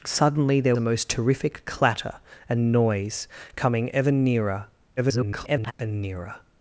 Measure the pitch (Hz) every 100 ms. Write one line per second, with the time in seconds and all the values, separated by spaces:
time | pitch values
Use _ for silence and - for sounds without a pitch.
0 | - - 147 147 139 139 131 120 117 117
1 | - - 117 135 151 - - - 127 107
2 | - - - - - 120 117 117 113 101
3 | 104 - - - - - 127 117 120 139
4 | 135 139 131 120 104 98 101 _ _ -
5 | 127 120 104 101 - 143 110 - 110 104
6 | 98 92 92 - _ _